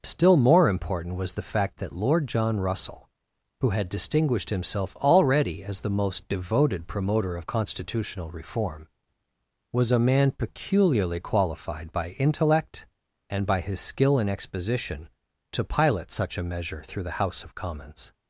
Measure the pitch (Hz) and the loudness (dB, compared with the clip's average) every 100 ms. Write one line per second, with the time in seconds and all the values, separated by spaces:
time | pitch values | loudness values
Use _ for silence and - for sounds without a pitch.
0 | - - 180 170 123 170 135 92 - 90 | -8 4 6 8 8 6 6 2 -2 -4
1 | 85 92 92 - - 107 98 - - 87 | -4 -4 -4 -6 -4 -2 -2 -4 -8 -4
2 | 113 165 139 117 113 107 92 90 - - | 0 0 0 0 0 0 0 -2 -6 -10
3 | _ _ _ _ _ _ 123 101 95 101 | _ _ _ _ _ _ 0 0 -2 -2
4 | - 151 156 113 - 98 90 101 95 - | 0 2 2 0 0 -2 -2 -2 -4 -2
5 | 139 175 143 143 110 82 95 101 104 101 | 4 6 6 2 0 -4 -6 -4 0 0
6 | 101 - _ 95 90 113 147 92 82 107 | 0 -2 _ -6 0 2 2 0 -4 -2
7 | 95 110 95 87 - 113 104 - 92 113 | 0 0 0 -4 -4 -2 -2 -4 -4 -4
8 | 107 95 82 82 - 117 101 78 76 _ | -4 -6 -8 -8 -6 -2 -2 -4 -18 _
9 | _ _ _ _ _ _ _ 123 117 120 | _ _ _ _ _ _ _ 0 2 4
10 | 120 135 139 - 107 - - 196 190 120 | 4 4 2 0 -8 -6 0 2 4 2
11 | 90 87 - 107 92 76 - 78 80 90 | 0 -2 0 0 0 -2 -8 -8 -6 -6
12 | 85 - 139 147 156 156 - - - _ | -6 0 0 2 4 2 0 -14 -16 _
13 | _ _ _ 101 101 92 92 95 - - | _ _ _ -4 0 0 0 -2 -2 2
14 | 135 139 101 98 - 92 92 123 - 73 | 2 4 0 -2 -6 -4 -2 -2 -4 -8
15 | 80 _ _ _ _ - 104 - 151 98 | -12 _ _ _ _ -4 -2 2 2 2
16 | - - 95 - 87 87 85 80 - 104 | -2 -2 -2 -2 -4 -4 -6 -8 -8 -8
17 | 85 - 98 - - - 92 78 76 - | -6 -2 -2 -4 -10 -8 -8 -8 -12 -16
18 | - _ | -18 _